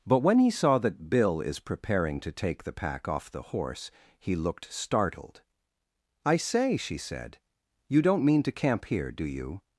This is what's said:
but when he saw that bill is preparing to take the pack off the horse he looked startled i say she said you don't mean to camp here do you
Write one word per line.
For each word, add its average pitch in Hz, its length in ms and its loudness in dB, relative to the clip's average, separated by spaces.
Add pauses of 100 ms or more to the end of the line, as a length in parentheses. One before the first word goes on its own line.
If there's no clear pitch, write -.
but 127 140 4
when 190 200 6
he 254 100 6
saw 143 300 4
that 90 300 -2
bill 95 320 4
is 71 180 -4
preparing 82 600 0
to 80 120 -8
take - 320 -4
the 85 80 -8
pack 71 360 -6
off 73 220 -6
the 69 120 -12
horse 69 480 -8 (280)
he 95 180 -4
looked 82 360 -6
startled - 720 -4 (800)
i 156 120 2
say 233 400 0
she - 220 -6
said - 400 -12 (500)
you 147 140 4
don't 175 220 2
mean 151 200 4
to 131 80 -2
camp 123 340 0
here 71 260 -4
do 78 140 -6
you 69 360 -8 (160)